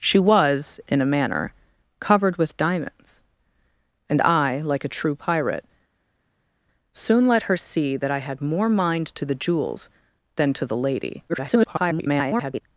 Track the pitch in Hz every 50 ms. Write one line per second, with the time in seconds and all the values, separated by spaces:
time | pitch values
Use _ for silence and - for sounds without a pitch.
0 | - - - 202 180 202 214 202 156 143 143 139 147 - - - - - 147 139
1 | 131 135 143 143 135 117 - 78 76 - - _ _ _ _ _ _ _ _ _
2 | - - 208 196 196 190 175 - 165 156 - - 160 165 185 175 143 - _ _
3 | _ - - _ _ _ _ _ _ _ _ _ _ _ _ _ _ _ _ _
4 | _ _ 147 - - - 170 160 143 135 127 139 160 151 143 139 - 143 - -
5 | - 160 143 - - - 170 160 139 110 - - - _ _ _ _ _ _ _
6 | _ _ _ _ _ _ _ _ _ _ _ _ _ _ _ _ _ _ _ -
7 | - - 220 240 247 254 240 226 - - 185 170 - - - 165 151 139 135 135
8 | 139 135 139 139 127 139 135 135 147 147 156 180 214 226 220 202 180 170 165 165
9 | 160 - _ - 160 139 139 135 - - 175 160 123 69 55 - - - _ _
10 | _ _ _ _ _ _ _ - 147 139 135 - 143 123 123 120 127 139 135 110
11 | - - - - _ - 170 - 135 - - 240 220 - - - 180 175 165 156
12 | - 143 143 143 143 135 214 240 147 139 123 - _ _ _